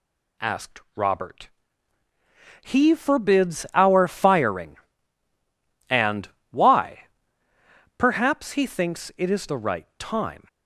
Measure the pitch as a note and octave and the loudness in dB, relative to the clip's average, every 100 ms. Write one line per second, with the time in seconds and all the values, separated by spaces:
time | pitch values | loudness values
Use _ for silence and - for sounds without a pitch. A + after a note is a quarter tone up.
0 | _ _ _ _ A2+ F#2 - - _ - | _ _ _ _ -6 -6 -10 -20 _ -4
1 | G2+ F#2 F2+ - - _ _ _ _ _ | -2 -2 -8 -16 -20 _ _ _ _ _
2 | _ _ _ _ - - - C4+ D4+ D#4+ | _ _ _ _ -20 -20 -2 2 4 2
3 | - C#4 G3+ F#3+ F3+ D#3+ - - F#3+ F#3+ | 0 0 2 2 2 -4 -2 2 4 4
4 | F3+ - G3 F#3 A#2 F#2 E2+ - _ _ | 2 2 4 4 2 -2 -12 -20 _ _
5 | _ _ _ _ _ _ _ _ _ B2 | _ _ _ _ _ _ _ _ _ 0
6 | G#2+ G#2 - _ _ A#2+ G#3+ G#3 - - | 0 -4 -10 _ _ 2 2 2 -2 -14
7 | _ _ _ _ _ _ _ _ _ _ | _ _ _ _ _ _ _ _ _ _
8 | B3 F#3+ B3 D4+ - - C4+ - E3+ E3 | -2 0 -2 -2 -6 -6 -6 -4 -6 -6
9 | - - F3+ G3+ - C#3 G#2+ E2 _ _ | -16 -8 -4 -4 -4 -6 -4 -6 _ _
10 | - A3 B2 D2+ _ _ | -8 -6 -6 -10 _ _